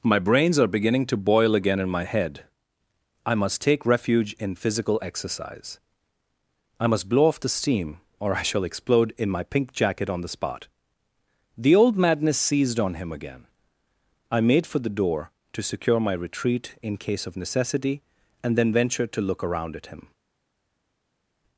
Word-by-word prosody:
"My 105 -3 +5
brains 145 - +4
are - - +6
beginning 115 +5 +1
to 125 -1 -1
boil 110 +2 +4
again 100 -2 +2
in 95 -1 -2
my 90 -1 -2
head. - - -3 0.8
I 120 - 0
must 100 -1 -1
take 145 -2 +2
refuge 115 -3 +2
in 100 -4 -5
physical 110 +1 -1
exercise. - - -8 1.0
I 115 - +1
must 105 -5 0
blow 135 +8 +5
off 155 - 0
the 130 - -3
steam, 90 - -1 0.2
or - - -1
I - - -2
shall - - 0
explode 115 -2 +1
in 110 -3 -1
my 90 -2 -3
pink 135 +5 -3
jacket 100 -2 -1
on 90 -3 -4
the 85 - -8
spot!" - - -7 0.9
The 130 +5 +6
old 225 0 +6
madness 155 -5 +3
seized 135 -5 +2
on 95 -5 -1
him 85 0 -9
again. 75 - -13 0.9
I 115 - +2
made 135 +9 +4
for 150 - -2
the 120 -5 -4
door, 90 -8 -3 0.2
to - - -6
secure 115 -1 0
my 105 -4 0
retreat 120 +8 -4
in 105 -2 -5
case 100 0 -5
of 90 - -11
necessity 135 +8 -2 0.4
and 120 -1 0
then 115 -2 +3
ventured 120 0 +1
to 110 - -4
look 95 -2 -3
around 80 -2 -4
at - - -13
him. - - -17
115 Hz, 170 wpm, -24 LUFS, 95-125 Hz, 1.0 s, are